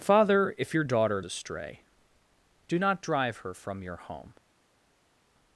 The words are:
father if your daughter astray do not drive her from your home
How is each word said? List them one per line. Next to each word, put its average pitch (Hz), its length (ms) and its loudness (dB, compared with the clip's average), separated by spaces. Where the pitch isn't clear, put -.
father 196 560 4
if - 160 -4
your 160 100 2
daughter 110 440 2
astray 80 560 -10
do 170 100 0
not 196 240 0
drive 131 360 0
her 92 140 -10
from 98 300 -10
your 90 140 -8
home - 340 -14